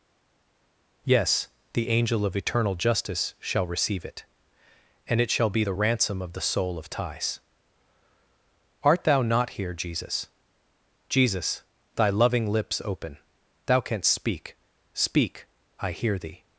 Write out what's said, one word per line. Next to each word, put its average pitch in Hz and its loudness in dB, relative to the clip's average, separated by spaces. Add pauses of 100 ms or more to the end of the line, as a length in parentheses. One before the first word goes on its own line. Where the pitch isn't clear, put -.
(1040)
Yes, 120 2 (260)
the 113 0
angel 113 2
of 95 -2
eternal 101 0
justice - -2
shall 95 -2
receive 90 -4
it, - -14 (840)
and 117 2
it 117 2
shall 110 2
be 107 2
the 101 0
ransom 104 0
of 87 -6
the 92 -6
soul 90 0
of 82 -10
Thais. - -6 (1400)
Art 165 4
Thou 139 4
not 120 0
here, 90 -4
Jesus? - -8 (800)
Jesus, 110 0 (340)
Thy 107 4
loving 110 4
lips 107 -2
open. 85 -6 (480)
Thou 127 4
canst 107 -2
speak; - -4 (360)
speak, - -2 (320)
I 92 -2
hear 104 0
Thee! 82 -10 (140)